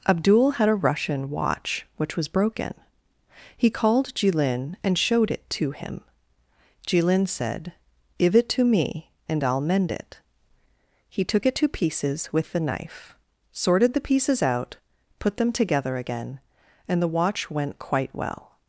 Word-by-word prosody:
Abdul 200 - +6
had 220 -6 +2
a 215 - +5
Russian 145 -7 -1
watch 150 - -3
which 155 +2 -4
was 160 -3 -1
broken. 200 +7 -1 0.8
He 235 - +4
called 245 +4 +1
Jilin 145 -7 +1
and 190 -3 +2
showed 230 +4 +3
it - - -5
to - - -1
him. - - -10 0.9
Jilin 185 +1 +3
said, 145 +3 -5 0.4
"Give 175 +4 +3
it 235 +1 +6
to 250 - +3
me 165 -8 +1 0.2
and 155 -2 -1
I'll 130 +1 +1
mend 185 +4 +1
it." - - -9 0.9
He 195 - -2
took 210 +5 0
it 260 0 +3
to 300 - +3
pieces 155 - -2
with 160 +2 -1
the 175 - 0
knife, 150 - -6 0.4
sorted 210 +8 +3
the 290 - 0
pieces 270 -1 +1
out, 125 -2 -1 0.4
put 205 -1 -1
them 235 0 +1
together 140 - 0
again 125 +1 -7 0.5
and 175 -1 +1
the 170 - +2
watch 170 +5 -1
went 145 -2 -4
quite 135 -2 -2
well. - - -8
180 Hz, 155 wpm, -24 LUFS, 150-220 Hz, 0.9 s, Abdul